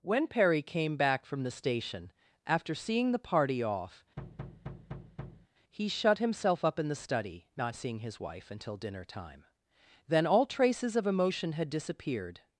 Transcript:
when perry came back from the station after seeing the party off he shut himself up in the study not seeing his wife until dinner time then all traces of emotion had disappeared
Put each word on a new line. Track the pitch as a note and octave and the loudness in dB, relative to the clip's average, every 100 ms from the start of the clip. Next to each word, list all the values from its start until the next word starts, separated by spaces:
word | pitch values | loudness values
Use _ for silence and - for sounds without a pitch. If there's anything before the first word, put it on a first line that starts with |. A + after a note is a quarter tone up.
when | E3 A#3+ | 2 2
perry | D#4 A#3+ F#3 D#3 | 2 6 6 6
came | - E3+ D#3 D3 | 2 -2 0 2
back | C#3 C3 - | 4 2 -2
from | C#3 | -4
the | B2+ | -4
station | - C#3 A#2+ - F#2+ F2 _ _ _ - | -2 0 0 -2 -10 -12 _ _ _ -2
after | D#3+ - | -2 0
seeing | D#3 - A3+ B3 | -6 0 0 2
the | A#3+ | 0
party | - E3+ C3+ B2+ | 2 2 4 2
off | A2+ G2 F2+ - _ - - - - - - - - - - - - - _ _ _ | 0 -2 -4 -14 _ -14 -14 -14 -16 -12 -14 -14 -14 -14 -14 -14 -14 -16 _ _ _
he | - G#3 | -6 -4
shut | - A3 G#3 | 2 2 4
himself | A#3 G#3 G3 F3+ | 0 0 0 2
up | D#3+ D#3+ | 0 0
in | D3+ | -2
the | |
study | C#3+ - A#2+ G2+ - _ - | -4 -2 -2 -2 -10 _ -6
not | A#2+ | -4
seeing | A#2 C3 A2+ | -4 -6 -6
his | A2 - | -8 -8
wife | E2+ E2+ - | -10 -10 -12
until | G2+ - G#2 | -10 -8 -8
dinner | G#2+ G2 | -8 -8
time | F2 G#2+ E2 C#2+ _ _ _ _ _ - - | -10 -12 -12 -16 _ _ _ _ _ -20 0
then | D#3+ D#3+ | 2 6
all | G3+ | 4
traces | C4+ - B3+ A#3+ B3 A3+ | 4 4 2 4 0 0
of | G3+ | 2
emotion | F#3+ F#3 - E3+ | 2 2 0 -4
had | D#3 D#3 | -4 -2
disappeared | D3+ - E3 - A#2 F2 F2+ _ | -4 -4 -6 -4 -4 -4 -12 _